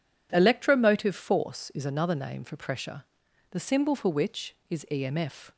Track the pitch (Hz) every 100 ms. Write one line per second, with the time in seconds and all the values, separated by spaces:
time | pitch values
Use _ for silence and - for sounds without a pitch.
0 | _ _ _ 180 196 247 - 277 226 208
1 | 208 - - 185 - 135 - - 135 143
2 | 175 156 123 135 131 147 - 131 - 147
3 | - _ _ _ _ 180 - 269 294 277
4 | 196 143 165 - - _ _ 165 - 143
5 | 131 156 160 - -